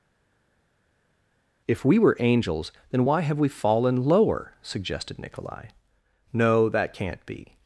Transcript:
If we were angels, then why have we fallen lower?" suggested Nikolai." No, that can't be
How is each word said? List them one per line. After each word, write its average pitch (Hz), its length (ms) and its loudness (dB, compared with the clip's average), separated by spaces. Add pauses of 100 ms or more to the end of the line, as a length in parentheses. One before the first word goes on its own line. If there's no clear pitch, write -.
(1700)
If 117 180 -2
we 175 120 6
were 202 220 4
angels, 110 520 0 (180)
then 127 160 0
why 147 180 0
have 151 160 -2
we 147 100 2
fallen 123 560 0
lower?" 147 580 0
suggested - 580 -8
Nikolai." - 520 -14 (640)
No, 113 360 4
that 101 260 -2
can't 90 320 -8
be - 300 -14 (100)